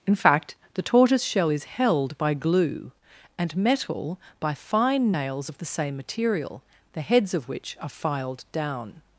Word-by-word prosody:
In 200 - +5
fact, 155 -6 +4 0.2
the 185 - -2
tortoise 255 +4 +6
shell 180 -10 +2
is 150 -1 -1
held 155 - +1
by 150 -1 +1
glue, 160 -1 0 0.5
and 170 -2 -3
metal 195 - 0 0.2
by 155 -2 -1
fine 235 - +2
nails 140 -4 -3
of 155 - -10
the 170 - -8
same 145 -3 -3
material, 190 - -3 0.3
the 160 - -6
heads 205 +1 +3
of 135 -7 -3
which - - -8
are - - -7
filed 130 -4 -5
down. 145 -4 -5
160 Hz, 165 wpm, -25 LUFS, 145-205 Hz, 0.5 s, tortoise